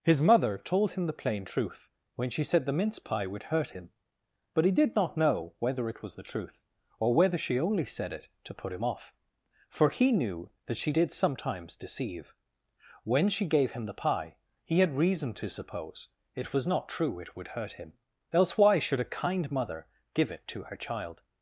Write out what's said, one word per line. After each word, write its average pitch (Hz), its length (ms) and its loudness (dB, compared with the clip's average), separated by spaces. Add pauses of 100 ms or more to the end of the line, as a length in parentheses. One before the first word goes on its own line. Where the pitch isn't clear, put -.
His 156 180 4
mother 151 360 6
told 196 340 0
him 180 140 -2
the 160 80 -2
plain 104 320 -2
truth, - 440 -4 (260)
when 123 140 -2
she 151 140 -2
said 139 220 2
the 139 80 0
mince 208 240 0
pie 104 300 -2
would 101 160 -6
hurt 160 280 -2
him; 90 200 -10 (640)
but 165 120 4
he 190 60 6
did 233 240 2
not 180 220 0
know 110 420 2
whether 123 300 0
it - 120 -10
was 98 140 -10
the 95 100 -12
truth, - 380 -8 (340)
or 117 160 2
whether 170 240 4
she 156 220 -2
only 180 260 0
said - 260 -6
it - 160 -10 (180)
to - 100 -10
put 95 180 -8
him 92 100 -6
off; - 300 -4 (560)
for - 220 4
he 262 200 4
knew 101 380 0 (160)
that 113 140 -4
she 156 120 -2
did 151 220 2
sometimes 113 640 -2
deceive. - 580 -6 (680)
When 135 240 2
she 202 180 0
gave 143 260 2
him 117 160 -6
the 101 60 -6
pie, 90 440 -2 (300)
he 170 160 2
had 156 140 0
reason 151 380 0
to 101 160 -6
suppose - 600 -8 (260)
it 127 180 -6
was 131 140 0
not 165 200 -2
true 123 300 -2
it - 180 -12
would 92 220 -10
hurt 107 140 -8
him 82 220 -14 (380)
else 175 240 4
why 208 220 8
should 127 220 0
a - 140 -4
kind 175 360 -2
mother 113 380 -4 (260)
give 151 160 2
it 82 160 -12
to - 200 -8
her - 100 -12
child? 92 480 -8 (180)